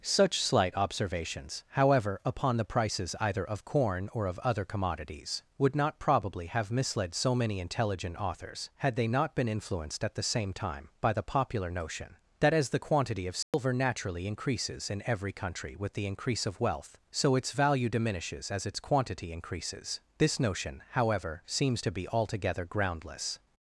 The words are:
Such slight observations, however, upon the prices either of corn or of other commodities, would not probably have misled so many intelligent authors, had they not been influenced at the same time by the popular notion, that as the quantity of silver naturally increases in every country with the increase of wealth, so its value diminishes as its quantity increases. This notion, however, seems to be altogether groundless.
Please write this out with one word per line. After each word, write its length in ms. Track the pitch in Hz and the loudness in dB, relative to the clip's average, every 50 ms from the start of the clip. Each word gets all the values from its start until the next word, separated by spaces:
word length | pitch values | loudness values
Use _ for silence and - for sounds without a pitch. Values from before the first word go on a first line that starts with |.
| - | -2
Such 380 | - - - 196 180 - - | 2 4 6 6 6 4 0
slight 340 | - - 135 117 95 90 - | 0 4 6 6 6 4 4
observations, 880 | 101 101 95 - - 110 90 92 85 82 - - 80 69 73 - - - _ | 2 0 2 2 -2 -2 0 0 -2 -2 -4 -6 -8 -8 -10 -10 -12 -12 _
however, 520 | - 143 139 139 139 131 104 104 98 - _ | 2 4 6 8 6 6 4 2 -4 0 _
upon 320 | 143 - - - 131 120 | -4 -2 0 0 2 2
the 80 | 113 104 | 2 0
prices 500 | - - 127 113 110 - - 92 82 - - | 2 2 0 2 2 0 -2 -4 -4 -4 -2
either 260 | 110 104 95 107 - | -2 0 0 0 -2
of 200 | - 107 - - | -2 -4 -6 -6
corn 440 | - - 147 127 104 90 90 95 104 - | -2 0 2 2 2 0 -2 -4 -4 -2
or 120 | 120 104 | -2 0
of 140 | 92 90 - | 0 -2 0
other 260 | - 127 113 110 95 | 0 0 0 0 -2
commodities, 760 | - - 101 95 90 82 76 - - 78 73 - - - - _ _ _ - | -4 -2 0 0 0 0 -2 -6 -10 -10 -12 -8 -8 -8 -8 _ _ _ 2
would 160 | 139 139 135 | 2 2 4
not 240 | 147 143 151 - _ | 2 -2 -2 -4 _
probably 480 | - - 139 123 107 101 - 87 85 | 2 4 4 4 2 -2 -6 -6 -8
have 240 | 82 - 117 107 98 | -2 0 -2 0 0
misled 420 | 113 131 135 - - 117 95 87 87 | 0 0 0 0 0 -2 -2 -2 -2
so 220 | - - 135 123 | 0 2 2 2
many 240 | 123 117 110 104 95 | 2 2 0 0 -2
intelligent 580 | 90 - - - 117 104 98 85 - 90 85 | -4 -4 0 0 0 0 0 -2 -4 -6 -4
authors, 540 | - 104 92 80 - - - - - - - _ | -2 -4 -4 -4 -4 -10 -12 -10 -10 -12 -12 _
had 180 | _ - 139 113 | _ 0 0 2
they 120 | 123 117 | 2 0
not 280 | 113 117 135 156 151 _ | 2 2 2 2 2 _
been 120 | - 127 | 0 2
influenced 560 | 113 110 107 - - 104 85 78 76 - - - | 2 0 -2 -2 -2 -4 -2 -2 -4 -4 -4 -4
at 120 | 104 _ | -4 _
the 80 | - 98 | -2 -2
same 300 | - - 123 104 95 92 | 0 0 0 0 -2 -4
time 360 | - - 92 73 71 - - _ _ | -4 -4 -4 -4 -6 -10 -16 _ _
by 120 | - 117 104 | 0 2 2
the 80 | 110 | 2
popular 480 | - - - 175 165 - - 110 92 85 | -4 0 0 0 0 2 -2 -2 -2 -2
notion, 460 | 87 90 82 76 - - - - - - _ _ _ _ | -2 -4 -4 -4 -8 -10 -10 -12 -16 -20 _ _ _ _
that 140 | - 147 156 | 4 6 6
as 160 | 160 139 - | 6 2 2
the 100 | - | 0
quantity 500 | 127 - - 160 147 131 - 113 98 90 | -2 0 2 2 2 2 2 -2 -2 -2
of 80 | 90 87 | -4 -4
silver 380 | - - _ - 147 117 131 127 | -6 -4 _ -2 0 2 2 2
naturally 520 | 123 135 127 117 - - 104 87 87 90 | 4 2 2 0 0 -4 -4 -4 -2 -4
increases 640 | 101 107 - - 147 127 - - - - - - - | -4 -4 -2 0 0 0 0 -2 -6 -6 -8 -6 -4
in 140 | 107 101 - | -4 -4 0
every 280 | - 120 92 101 98 - | -2 -2 0 -2 -6 -4
country 420 | - - 92 - - - 76 - | -4 -6 -6 -6 -6 -10 -10 -8
with 200 | 87 104 98 - | -6 -6 -4 -4
the 120 | 110 101 | -4 -4
increase 380 | 98 98 - - 135 117 - - | -4 -4 -4 -2 -2 -2 0 -2
of 160 | 113 90 - | -4 -2 0
wealth, 360 | 117 107 82 71 - - - - _ _ | 0 0 0 -2 -6 -14 -20 -20 _ _
so 240 | - - - 143 131 | -4 2 4 4 4
its 160 | 131 - - | 4 2 0
value 380 | - 127 143 143 143 131 127 117 | 0 2 4 4 4 2 2 0
diminishes 600 | 98 117 113 117 98 85 - - 85 - - - | 0 0 0 0 -2 -2 -4 -6 -8 -8 -6 -4
as 160 | 101 95 - | -4 -4 -4
its 140 | 104 - - | -4 -6 -8
quantity 540 | - - 151 139 123 - 90 - - 85 82 | 0 2 2 2 2 0 -4 -8 -6 -8 -8
increases. 680 | 82 - - 95 85 - - - - - - - - _ _ _ | -10 -8 -6 -8 -6 -6 -8 -10 -10 -8 -8 -8 -10 _ _ _
This 220 | _ 156 151 - - | _ 2 2 4 2
notion, 420 | 139 104 87 - - 80 - - - - | 2 2 2 -2 -4 -6 -8 -10 -16 -2
however, 520 | - 131 120 110 107 98 - 85 78 82 _ | 0 2 2 4 2 0 -2 -4 -8 -8 _
seems 380 | - - - 147 135 120 107 | -6 -2 0 2 2 2 0
to 100 | - 113 | -2 -2
be 160 | 87 95 87 - | -2 -2 -4 0
altogether 560 | - 117 110 - - 98 98 95 87 - 87 | 0 0 0 0 -2 -2 0 -2 -2 -2 -4
groundless. 760 | 85 - 104 101 92 85 80 - 80 73 65 - - - - _ _ _ _ | -2 0 0 0 0 0 -4 -8 -12 -10 -8 -8 -8 -8 -8 _ _ _ _